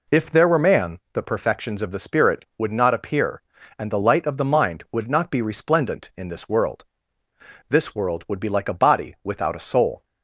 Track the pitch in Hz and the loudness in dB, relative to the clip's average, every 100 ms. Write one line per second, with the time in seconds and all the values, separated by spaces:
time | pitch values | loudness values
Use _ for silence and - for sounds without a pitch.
0 | _ 156 - 160 170 165 170 160 87 85 | _ 0 4 4 4 4 4 2 0 -8
1 | _ - - 107 117 107 - 101 101 92 | _ -8 -4 -2 -2 -2 -6 -6 -4 -6
2 | - 156 113 82 _ - 110 110 123 117 | -2 2 2 2 _ -6 -4 2 2 2
3 | - 147 85 - _ _ - - 107 104 | -2 -2 -2 -4 _ _ -20 -10 -4 2
4 | 104 156 151 139 139 151 104 82 - 117 | 4 2 0 -2 0 2 0 -4 -6 -6
5 | 110 147 175 131 110 104 - 160 113 80 | -2 -2 -2 -4 -4 -6 0 0 0 -6
6 | - - 90 82 - 110 87 - - _ | -10 -12 -10 -10 -2 -2 -2 -6 -20 _
7 | _ _ _ _ - - _ 151 - 107 | _ _ _ _ -20 -20 _ 0 0 -4
8 | 92 85 - 95 107 101 98 90 - 110 | -4 -4 -6 -6 -2 -2 -4 0 2 2
9 | 78 - 95 101 80 82 - 127 101 - | -2 -10 -8 -4 -4 -4 -2 0 0 -2
10 | _ _ | _ _